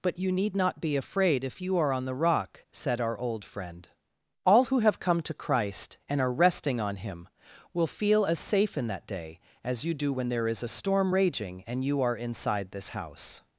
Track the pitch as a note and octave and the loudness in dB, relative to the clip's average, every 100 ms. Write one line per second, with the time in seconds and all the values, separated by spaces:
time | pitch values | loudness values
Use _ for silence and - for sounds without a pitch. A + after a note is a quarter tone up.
0 | F#3 F3 F#3 F#3 G3+ F#3 F#3 - D#3+ C#3+ | -2 -2 0 2 0 0 0 0 -2 -2
1 | - F#3+ F#3+ C3+ B2+ - F3+ F3+ D3 C3 | -2 2 4 2 0 -6 -2 2 2 0
2 | C3 C3 E3 C#3 F#2 - _ - C#3 A#2+ | -2 0 2 2 -2 -12 _ -6 -2 0
3 | A#2 G#2 A#2+ A2+ - G2+ F2+ E2+ - _ | 0 -2 -4 -4 -6 -8 -8 -10 -18 _
4 | _ _ _ _ - G#3+ B3+ C4 G#3+ - | _ _ _ _ 6 6 6 4 2 2
5 | - E3+ - D3+ - B2+ G#2 - - - | 0 0 0 -8 0 0 0 -4 -12 -16
6 | - C#3+ B2+ B2+ F3+ - D3 B2 G#2 G2 | -2 0 0 4 4 4 -2 0 -2 -4
7 | G2+ E2+ E2+ _ - - _ F3 E3 - | -6 -8 -14 _ -20 -20 _ -2 -2 0
8 | G#3 G#3+ G3+ E3 - G3 G#3 - A#2 F#2+ | 2 4 2 -2 0 2 2 0 -4 -4
9 | - F#2+ E2 E2 _ _ B2 B2 D3+ D3 | -6 -8 -8 -14 _ _ -4 -2 -2 -2
10 | C#3+ B2+ B2 A#2+ A2+ A2+ A#2+ - G3 G3 | -2 -2 -2 0 0 -2 -4 -4 0 2
11 | F#3+ F#3 F#3+ - F#2 F#2 G#2 B2+ C3+ C#3+ | 2 2 2 0 -8 -8 -6 -4 0 0
12 | B2 A2 A#2+ A#2 A#2+ G#2 F#2+ G2+ - G#2+ | 0 0 -6 -4 -2 -2 -4 -10 -8 -8
13 | D#2+ D2+ - - _ | -8 -12 -14 -16 _